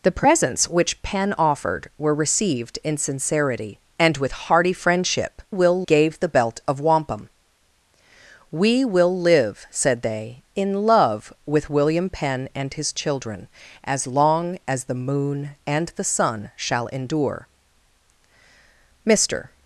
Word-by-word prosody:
The 185 - +4
presents 290 - +4
which 170 0 0
Penn 195 0 -2
offered 150 -3 -1
were 150 +1 0
received 150 - 0
in 155 -1 -3
sincerity, 135 -7 -2 0.2
and 165 -3 +5
with 135 -2 -5
hearty 175 +2 +5
friendship 180 0 0
will 180 -2 +2
gave 155 -3 +3
the 180 - 0
belt 115 -6 +1
of 145 -2 -2
wampum. 155 -8 0 1.2
"We 225 - +3
will 180 -4 +3
live," 170 - +3
said 120 -1 0
they, 115 +4 -7
"in 200 +1 -2
love 210 - +4
with 150 0 -1
William 155 +5 +1
Penn 135 -6 -4
and 135 0 -6
his 150 -1 -3
children, 120 - -5 0.3
as 135 0 -2
long 160 +7 +1
as 130 -1 -3
the 130 - -6
moon 140 +2 -4
and 155 +3 -1
the 200 - -5
sun 105 - -1
shall 120 -1 -2
endure." 135 +3 -4 1.6
Mister. - - +3
150 Hz, 130 wpm, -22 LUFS, 135-175 Hz, 1.6 s, and